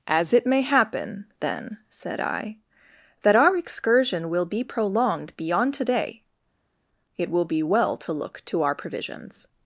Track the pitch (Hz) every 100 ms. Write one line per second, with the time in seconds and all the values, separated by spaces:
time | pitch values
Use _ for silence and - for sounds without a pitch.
0 | - 160 165 240 247 262 269 277 220 -
1 | 80 196 202 _ - 80 - 214 _ -
2 | 175 - - 85 214 220 _ _ _ _
3 | _ _ 208 208 311 370 - - - 240
4 | 254 175 165 175 175 214 247 - 214 202
5 | 247 160 151 - 160 175 262 277 247 247
6 | - - _ _ _ _ _ _ _ _
7 | _ - 165 170 170 160 156 214 185 117
8 | - 151 - - - 175 143 143 - -
9 | - - - - - _